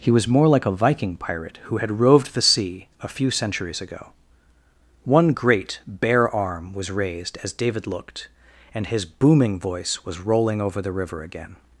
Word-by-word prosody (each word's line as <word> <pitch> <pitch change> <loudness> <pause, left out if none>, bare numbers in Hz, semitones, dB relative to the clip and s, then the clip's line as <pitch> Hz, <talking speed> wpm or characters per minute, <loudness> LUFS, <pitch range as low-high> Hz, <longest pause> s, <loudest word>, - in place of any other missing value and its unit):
He - - -1
was 115 -1 +4
more 140 +6 +5
like 135 -4 +4
a 100 - +1
viking 100 - 0
pirate 80 -1 -9
who 115 - -4
had 110 -1 -4
roved 135 +3 +6
the 120 - -3
sea 95 -5 +3
a - - -8
few 135 -2 -2
centuries 100 -8 -3
ago. - - -14 0.9
One 160 +5 +5
great, 120 -7 0
bare 115 +4 +2
arm 95 -5 -5
was 95 -1 -7
raised 90 -3 -5
as 100 -2 -6
David 110 -1 -3
looked, - - -10 0.5
and 105 -4 -6
his 110 -2 -3
booming 120 - +3
voice 90 -1 -5
was 90 0 -11
rolling 110 -1 +1
over 100 -1 -4
the 95 0 -6
river 90 -3 -7
again. 80 +3 -15
105 Hz, 180 wpm, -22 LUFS, 95-120 Hz, 0.9 s, roved